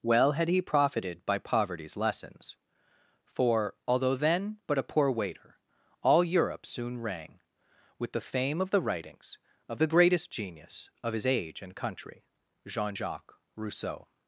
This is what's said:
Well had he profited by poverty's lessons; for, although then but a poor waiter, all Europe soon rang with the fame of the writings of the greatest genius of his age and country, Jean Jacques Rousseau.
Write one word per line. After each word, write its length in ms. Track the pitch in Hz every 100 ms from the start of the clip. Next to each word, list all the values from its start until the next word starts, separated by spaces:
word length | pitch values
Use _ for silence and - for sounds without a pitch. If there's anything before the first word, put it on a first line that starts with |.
Well 280 | 117 117 135
had 160 | 147 165
he 140 | 185
profited 640 | 180 147 143 117 92 87
by 120 | - 101
poverty's 600 | - 117 98 85 78 -
lessons; 600 | 110 - - - - - _ _ _ _ _ _
for, 520 | _ - 123 113 104 _ -
although 280 | 127 127
then 420 | 135 151 175 202 214
but 140 | - 139
a 40 |
poor 280 | - - 139
waiter, 480 | 113 101 80 - _ _ _ _ _
all 220 | 127 156
Europe 420 | 175 175 104 76
soon 340 | - - 120 123
rang 400 | 113 87 76 - _ _ _ _ _ _
with 120 | 120
the 100 | 117
fame 400 | - 127 135 160
of 100 | 190
the 100 | 202
writings 560 | 123 87 76 76 - - _ _ -
of 80 | 117
the 100 | 156
greatest 440 | 165 175 175 -
genius 580 | - 98 82 - - - _
of 100 | 117
his 140 | 110 120
age 340 | 127 82 -
and 140 | 92
country, 480 | - - 95 - - _ _ _ _
Jean 300 | 101 110 104
Jacques 420 | 98 98 76 - _ _ -
Rousseau. 520 | 107 - 92 76 - _